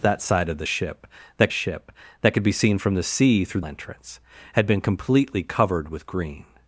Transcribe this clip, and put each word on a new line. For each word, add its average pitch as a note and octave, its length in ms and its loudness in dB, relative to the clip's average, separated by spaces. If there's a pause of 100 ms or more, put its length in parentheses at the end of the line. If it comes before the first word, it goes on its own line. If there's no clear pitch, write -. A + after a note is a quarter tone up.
That G#2 200 0
side F2+ 280 0
of D#2+ 80 -6
the D2+ 100 -6
ship - 420 -6 (300)
that G#2 140 4
ship - 420 -8 (300)
that A2 140 4
could G#2 100 0
be G2+ 80 4
seen G#2 280 2
from G2 160 0
the F2+ 80 0
sea A#2+ 400 2
through F#2 200 -4
entrance - 560 -16 (320)
had G#2+ 140 2
been G2+ 160 2
completely B2+ 600 2
covered F2+ 480 0
with D#2 160 -10
green. D2+ 380 -6 (240)